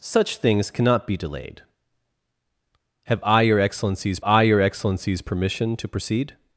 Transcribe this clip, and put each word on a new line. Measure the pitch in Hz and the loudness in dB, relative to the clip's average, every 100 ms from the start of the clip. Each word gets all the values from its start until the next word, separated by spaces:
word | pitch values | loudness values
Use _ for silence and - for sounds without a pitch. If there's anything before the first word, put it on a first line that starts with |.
Such | - 233 202 - | 0 0 0 0
things | 123 104 98 | 2 2 0
cannot | - 120 120 | 0 2 2
be | - | -2
delayed. | 92 80 71 64 - _ _ _ _ _ _ _ _ _ _ _ _ _ _ | -6 -6 -10 -12 -18 _ _ _ _ _ _ _ _ _ _ _ _ _ _
Have | - 113 | -4 -2
I | 101 110 | 2 4
your | 113 107 | 4 4
excellency's | 101 - 104 95 104 92 | 2 -2 -4 -2 -4 -4
I | 98 110 | 2 4
your | 113 107 | 6 4
excellency's | 98 - 107 95 - 90 | 2 0 -4 -2 -2 -4
permission | - 92 95 - 113 113 | -4 -2 -2 -2 -4 -4
to | 104 | -6
proceed?" | 104 - 110 143 - _ | -8 -4 -4 -4 -12 _